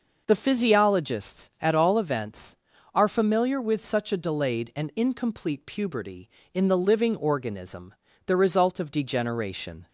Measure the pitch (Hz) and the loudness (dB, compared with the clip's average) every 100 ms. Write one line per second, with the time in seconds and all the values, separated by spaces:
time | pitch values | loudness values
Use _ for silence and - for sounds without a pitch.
0 | _ _ - 208 269 254 233 208 208 196 | _ _ 0 2 2 2 4 6 6 2
1 | 143 110 - - - _ 160 156 170 220 | 0 -6 -6 -18 -20 _ 0 4 4 2
2 | 175 120 107 - - - _ _ _ 170 | 0 -4 -4 -12 -20 -20 _ _ _ 2
3 | 208 - 214 220 247 269 220 220 - 214 | 2 2 2 2 0 -2 -2 -4 -2 -4
4 | 208 185 165 151 139 117 117 143 151 - | -2 -4 -2 0 0 -2 -4 -6 -6 -2
5 | 247 254 240 220 170 143 - - 202 135 | -2 0 -6 -4 -6 -6 -8 -6 -4 -6
6 | 95 90 90 _ _ 185 190 185 185 214 | -8 -14 -18 _ _ 0 2 4 4 4
7 | 233 214 151 143 120 101 92 90 90 _ | 2 0 0 0 -2 -8 -10 -14 -16 _
8 | _ _ - 185 190 185 180 - 156 147 | _ _ -2 2 4 4 2 0 -4 -4
9 | 135 127 120 117 104 95 - 82 87 | -2 -2 -2 -2 -4 -6 -12 -14 -16